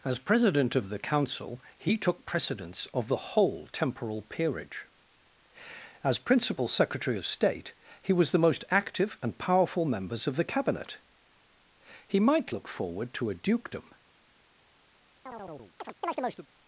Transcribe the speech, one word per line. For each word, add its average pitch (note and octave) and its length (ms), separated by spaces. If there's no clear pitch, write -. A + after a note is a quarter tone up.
As B2+ 140
President F#3 580
of G#2 140
the G#2 80
Council - 640
he G#3 180
took - 300
precedence - 640
of A2+ 200
the B2 100
whole D3+ 500
temporal A2 560
peerage. G#2 640
As C3 140
Principal F#3 500
Secretary B2+ 500
of F2+ 80
State - 500
he - 100
was F3 200
the F3 80
most D#3+ 300
active G3 520
and A#2 160
powerful F3+ 480
members G#2+ 400
of C3+ 120
the E3 60
cabinet. - 540
He G3 120
might B3+ 340
look G#2 160
forward G2+ 460
to A2+ 160
a G2 40
dukedom. - 600